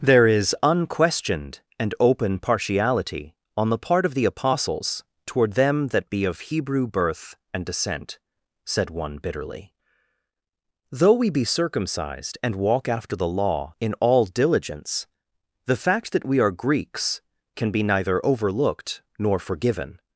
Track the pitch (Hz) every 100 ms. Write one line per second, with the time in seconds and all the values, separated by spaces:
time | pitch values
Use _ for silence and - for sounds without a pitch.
0 | 135 127 113 107 98 - 147 175 165 -
1 | 165 - - 85 71 - _ - 113 -
2 | 120 131 104 95 - 113 - 98 113 120
3 | 90 80 76 _ _ - 110 113 - 175
4 | 180 131 107 - 131 156 - 78 - -
5 | _ _ - 127 110 101 135 147 139 104
6 | - 101 95 85 - 156 139 135 123 98
7 | 85 78 - - _ 92 90 85 104 76
8 | - - _ _ _ _ - - 90 80
9 | 76 73 90 78 69 - - _ _ _
10 | _ _ _ _ _ _ _ _ _ 127
11 | 180 240 233 143 117 - 165 - 92 -
12 | 73 65 - - 123 98 98 127 - 113
13 | - 90 85 92 101 78 71 _ 110 -
14 | 120 127 98 120 147 135 - 73 - -
15 | - _ _ _ _ _ - 127 - 208
16 | - - - 135 104 90 123 143 - -
17 | - - _ _ _ - 110 107 104 98
18 | 95 92 135 127 104 101 135 - - -
19 | _ - 104 95 - 85 123 92 69 -
20 | _